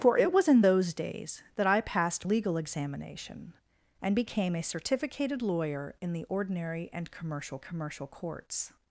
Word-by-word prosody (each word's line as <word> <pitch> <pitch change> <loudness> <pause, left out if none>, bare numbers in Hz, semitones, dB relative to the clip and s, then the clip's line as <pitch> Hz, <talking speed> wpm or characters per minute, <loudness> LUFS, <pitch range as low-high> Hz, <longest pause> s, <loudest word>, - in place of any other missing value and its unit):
For 245 -2 +7
it 355 - +5
was 385 -2 +6
in 255 -7 +9
those 185 -3 +6
days 215 +8 -7
that 205 -2 +2
I 200 +3 +7
passed 170 -5 0
legal 200 -3 +1
examination, 145 - -7 0.5
and 195 +1 +1
became 210 -6 0
a 165 - -2
certificated 265 - -2
lawyer 155 -8 -2
in 175 -1 -4
the 165 -1 -5
ordinary 175 -4 -3
and 170 -1 -7
commercial 145 -4 -7
commercial 150 -3 -8
courts. 165 +3 -6
175 Hz, 155 wpm, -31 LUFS, 165-215 Hz, 0.5 s, in